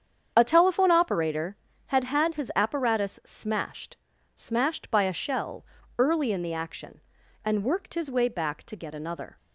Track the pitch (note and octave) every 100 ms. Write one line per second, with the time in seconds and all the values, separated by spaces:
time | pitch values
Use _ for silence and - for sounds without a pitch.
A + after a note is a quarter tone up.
0 | _ _ _ - A#3 E4 F#4 F4+ F#4 E4+
1 | F4 F#3+ D#3+ D3+ E3 G3+ _ _ _ C4+
2 | B3 C#4+ E4 D#4+ A#3 - G#3+ C#4+ B3 A3
3 | G3+ - - - G#3+ G#3+ - - - -
4 | _ _ _ - - A3+ C#4 - - G#3+
5 | F#3+ F3+ - B3+ C#3 F2+ - - - -
6 | C#4 E4 C4+ F#3+ F3 D#3+ E3 - - -
7 | _ _ _ _ A3 G#3+ G3+ F#4 - E4+
8 | C#4 B3 A#3+ F#3 D#3 D3 - D3+ D#3 D3+
9 | D#3 D#3+ A2+ - _